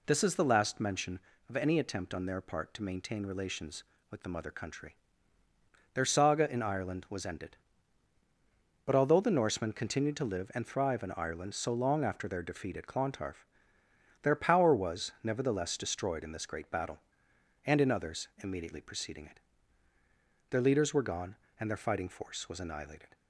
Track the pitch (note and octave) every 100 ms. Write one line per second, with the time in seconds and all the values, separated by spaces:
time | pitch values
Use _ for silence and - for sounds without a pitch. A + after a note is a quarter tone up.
0 | - D3 G3+ - D3 A2 G#2 - G#2+ F#2
1 | - F2+ _ _ - A#2+ C#3+ E3 B2+ G#2
2 | F#2 F#2 F#2 F#2 - D#2+ - - G2+ F#2
3 | - G#2+ G2 F#2+ F#2+ - D#2 - - _
4 | _ G#2 F#2 F2 D#2 - D#2+ - D#2 _
5 | _ _ _ _ _ _ _ _ _ -
6 | C3 - D3 D3+ D3+ B2+ A2 G2 F#2 F#2
7 | - G2 F#2+ D#2+ - - _ _ _ _
8 | _ _ _ _ _ _ _ _ - C3+
9 | C3+ E3+ A#3 D#3 G#2+ - A2 - G#2+ C3+
10 | D3 D3 B2+ F#2 F#2+ B2 A2 C#3 C3+ A#2+
11 | F#2+ F#2 E2 E2 G2 - - A#2+ B2+ D3+
12 | A#2+ - G2 F2+ E2+ - G2 E2+ - B2
13 | C3+ - C#2 - _ _ _ _ _ _
14 | _ _ - D3 - F3+ E3+ B2 F2+ F2+
15 | - - A2 A2 C3 G2 E2+ - - -
16 | G2+ D#2+ D#2+ D#2+ - D#2 D#2 E2+ E2 D#2
17 | _ _ _ _ _ _ - D3 C3+ G#2
18 | E2 D#2+ - _ G2 F#2 E2 D2+ - -
19 | - D#2 D2+ - _ _ _ _ _ _
20 | _ _ _ _ _ B2+ B2+ C#3 D3 D3
21 | A2+ F2 F2+ - _ _ G#2+ G#2+ - G2
22 | F2+ - - - - F2 F2 D2+ D2 D#2
23 | - _